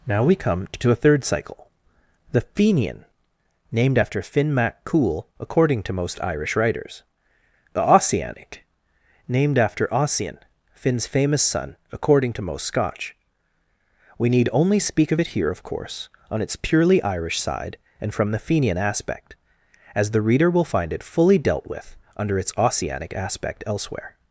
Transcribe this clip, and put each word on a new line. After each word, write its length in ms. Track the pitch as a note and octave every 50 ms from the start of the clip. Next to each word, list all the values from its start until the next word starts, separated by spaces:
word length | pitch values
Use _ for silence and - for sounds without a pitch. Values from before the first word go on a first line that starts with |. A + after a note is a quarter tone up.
| _
Now 160 | B2+ G2+ G#2 A#2+
we 120 | D#3 F#3+
come 320 | - - - F2 F2 F#2+ - - -
to 120 | - A#2+
a 100 | A#2 -
third 220 | - D3+ D3 C#3 -
cycle: 460 | - - - - - - - - _ _ _ _ _ _ _ _ _ _ _ _ -
the 100 | - A#2+
"Fenian" 640 | - _ _ - G#3 A3 G3+ D3 A2 C#2+ A1 G#1 - _ _ _ _ _ _ _ _ _ _ _ _ _
named 280 | - A2+ B2 C3+ C3
after 240 | A#2+ G2+ - - G#2
Finn 320 | - - - C#3+ C#3+ D3+ C#3+
Mac 280 | C3 A#2 G#2 - _ _
Cool, 420 | - - D#3+ B2+ F#2 D#2 D#2+ - _ _
according 460 | _ A2 - - E3 E3 D#3 C#3 A2 -
to 80 | -
most 300 | G2 F#2 F2 F2 - -
Irish 340 | - F#2 E2 D2 D#2 - -
writers; 480 | G#2 A2 A#2 G2+ - - - - - _ _ _ _ _ _ _ _ _ _ _ _ _ _ _
the 80 | G2+
"Ossianic" 760 | E2+ A2 E3 F#3+ - - - F2+ C2+ A#1+ A1 - - _ - - _ _ _ _ _ _ _ _ _ _ _ _ _
named 300 | - B2 C3 C#3+ D3 C#3+
after 300 | B2 A2+ G2+ - - A2+
Ossian, 500 | - G#2+ B2+ D3 C#3+ - - G#2 E2 - - _ _ _ _ _ _
Finn's 340 | _ _ - C3+ B2 A#2 -
famous 360 | - - C3+ C#3 C#3+ D3 C#3
son, 340 | - - - - C2+ C#2 - _ _ _
according 400 | - - - - D3 C#3+ B2+ A#2+
to 100 | A2 -
most 240 | G#2 E2+ D2 C2+ -
Scotch. 480 | - - C3 G#2+ D#2+ - - - - - _ _ _ _ _ _ _ _ _ _ _ _ _ _ _ _ _ _ _ _
We 120 | - A#2+ A#2+
need 180 | B2 B2 A#2 - -
only 260 | C3 E3 F#3+ G#3 G3+
speak 320 | - - - - D#3 -
of 100 | E3 D#3
it 80 | E3
here 220 | - - G#2+ E2 D2+
of 140 | F2 - _
course 460 | - - - - - - - - _ _ _ _ _
on 140 | - G#2+ G2+
its 140 | - -
purely 440 | - - - E3 D#3+ E3 F3 F#3+ F#3
Irish 380 | - G2+ F#2+ F2 E2 E2 - -
side 380 | - - C2+ - - F2+ - _ _ _ _ _
and 140 | - G#2 -
from 180 | - A2 G#2
the 80 | G#2+ G#2+
Fenian 380 | - - E3 D#3+ C#3 A2 F2
aspect, 580 | F2 G2+ G#2 G#2+ - - - - - _ _ - _ _ _ _ _ _ _ _ _ _ - -
as 160 | G#2 G#2 G#2+
the 100 | A2 A2
reader 300 | G#2+ A2 A#2+ C3+ E3+ F3
will 200 | F3 F3 E3 -
find 220 | - G2 E2+ D#2+ E2
it 100 | - -
fully 360 | - - E3+ E3 F#3 G3+ F3
dealt 260 | C3 G2+ D#2+ C#2+ -
with 300 | - D2 D2 - - - - _ _ _
under 220 | - A#2+ G#2 G2
its 160 | F#2+ F2+ - -
Ossianic 640 | - G#2+ A#2+ - - F#2 D2+ C2+ C2+ D#2+ D#2+ -
aspect 480 | F#2+ F#2+ F#2+ - - - - - _ -
elsewhere. 500 | G#2+ G#2 G2+ - - - - - - _ _ _ _